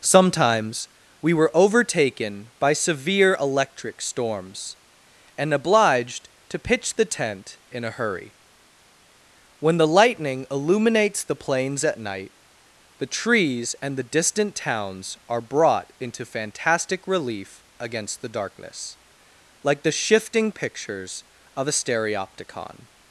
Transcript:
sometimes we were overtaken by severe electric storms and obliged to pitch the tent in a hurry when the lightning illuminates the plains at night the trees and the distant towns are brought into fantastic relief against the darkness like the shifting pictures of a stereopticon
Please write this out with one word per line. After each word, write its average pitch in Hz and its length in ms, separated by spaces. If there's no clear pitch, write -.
sometimes 120 840
we 160 100
were 156 240
overtaken 147 1000
by 143 160
severe 180 680
electric 135 600
storms 104 760
and 147 160
obliged 143 720
to - 80
pitch - 380
the 220 100
tent 107 540
in 120 140
a 113 80
hurry 104 440
when 165 180
the 160 80
lightning 156 640
illuminates 208 760
the 147 120
plains 135 480
at 151 160
night 98 320
the - 80
trees 147 720
and 139 160
the 131 80
distant 170 520
towns 98 600
are 120 120
brought 127 580
into 120 260
fantastic 160 800
relief 123 580
against 113 440
the 127 60
darkness - 680
like 143 220
the 160 80
shifting 220 600
pictures - 720
of 135 120
a 151 40
stereopticon 107 1160